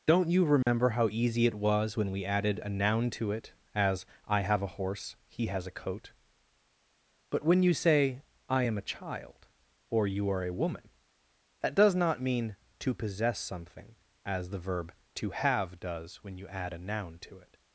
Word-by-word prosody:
Don't 170 +2 +6
you 180 +1 +5
remember 125 -4 +4
how 115 -1 +2
easy 115 +2 +2
it 120 - +2
was 105 +1 +1
when 105 -2 +1
we 95 0 -3
added 100 +1 +1
a 105 - -7
noun 105 +4 +2
to 105 -3 -2
it, 110 +1 -6 0.2
as, 95 -3 +1 0.2
I 105 -1 +2
have 105 0 +2
a 100 -1 -5
horse, 95 0 -5
he 115 -1 -4
has 95 -1 -3
a 95 - -8
coat? - - -8 1.2
But - - -1
when 175 +3 +6
you 180 -1 +6
say, 140 -6 +4 0.3
I 130 -1 +3
am 115 -4 0
a - - -5
child, - - -8 0.4
or 110 -2 +3
you 100 +1 -1
are 95 -2 0
a 90 0 -3
woman, - - -3 0.7
that - - 0
does 205 -2 +7
not 165 -7 +2
mean 120 -4 -1 0.2
to 130 - -1
possess 110 +2 -1
something, 85 -2 -9 0.3
as 95 -2 -4
the 100 -2 -5
verb 90 -2 -5 0.2
to - - -3
have 90 -2 0
does 85 0 -7
when 95 -3 -12
you 95 - -12
add 90 -2 -6
a 85 - -8
noun 90 -2 -6
to - - -14
it.' - - -26
105 Hz, 190 wpm, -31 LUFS, 95-120 Hz, 1.2 s, does